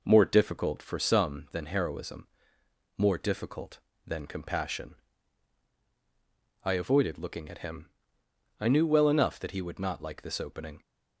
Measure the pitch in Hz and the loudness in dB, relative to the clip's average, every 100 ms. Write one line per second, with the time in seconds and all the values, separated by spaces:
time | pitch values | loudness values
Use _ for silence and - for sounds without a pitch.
0 | - 107 92 104 - 82 85 76 - 85 | 8 8 8 4 4 -4 -4 -4 -8 -6
1 | - 110 82 71 71 85 76 95 85 73 | 2 2 2 -4 -10 -10 -4 -4 -2 -6
2 | - - - _ _ _ _ _ _ - | -10 -14 -18 _ _ _ _ _ _ 0
3 | 101 87 104 95 90 - 92 - _ _ | 0 2 -2 -4 -6 -10 -12 -18 _ _
4 | - 80 73 82 78 85 76 - - - | -8 -8 -6 -10 -6 -4 -4 -8 -12 -18
5 | _ _ _ _ _ _ _ _ _ _ | _ _ _ _ _ _ _ _ _ _
6 | _ _ _ _ _ _ 95 92 90 - | _ _ _ _ _ _ -4 -2 2 2
7 | 87 78 85 - 76 - 82 80 - _ | 2 -4 -8 -8 -10 -10 -10 -10 -14 _
8 | _ _ _ _ _ _ 110 147 160 151 | _ _ _ _ _ _ 2 2 6 6
9 | 151 151 98 - - 95 85 76 95 78 | 6 4 2 -2 -6 -4 -6 -4 -4 -4
10 | 78 78 - - - - 78 76 _ _ | -8 -10 -10 -8 -8 -8 -12 -14 _ _
11 | _ _ | _ _